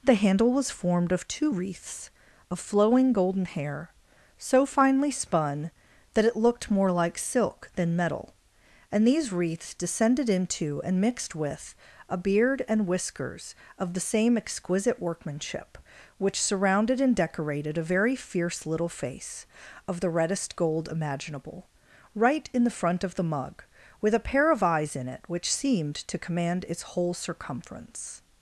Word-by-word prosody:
The 265 - +7
handle 210 +3 +5
was 275 0 +1
formed 175 -1 0
of 180 0 0
two 305 -1 0
wreaths 185 -5 -7 0.4
of 180 - -5
flowing 230 +8 +5
golden 190 -3 +2
hair, 155 -1 -6 0.5
so 260 0 +4
finely 275 0 +4
spun 160 - -1 0.4
that 220 -1 +4
it 230 - +3
looked 235 +2 +2
more 195 -3 +3
like 170 -1 0
silk 240 -7 -1
than 170 -2 0
metal, 175 -1 -2 0.6
and 210 +3 +4
these 270 - +3
wreaths 170 -2 -3
descended 230 +9 +1
into 180 -6 -1
and 185 +2 0
mixed 235 -1 -1
with 155 -3 -6 0.4
a 185 - -3
beard 220 +9 +2
and 215 -1 +2
whiskers 180 -1 -4 0.2
of 185 -1 -4
the - - -1
same 225 +5 +3
exquisite 195 +1 -1
workmanship, 165 -3 -7 0.4
which 195 -1 +1
surrounded 205 +6 +3
and 255 -3 +5
decorated 150 -4 -2
a 170 +1 -2
very 220 +8 +3
fierce 175 -9 -4
little 160 +2 -2
face, - - -9 0.4
of 190 -3 -4
the 180 -1 0
reddest 170 +4 -1
gold 160 -2 -1
imaginable, 155 +2 -7 0.4
right 245 +8 +2
in 245 -1 +4
the 240 - -1
front 175 +1 0
of 185 -2 -4
the 190 - -1
mug, 150 -6 -5 0.4
with 215 +1 +2
a 230 - +1
pair 285 +4 +5
of 305 - +2
eyes 155 -5 +2
in 130 -2 -6
it 130 - -11
which 175 0 -2
seemed 190 - +1
to - - -6
command 175 +1 -2
its 170 0 -7
whole 175 0 -1
circumference. - - -9
185 Hz, 155 wpm, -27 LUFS, 170-230 Hz, 0.6 s, The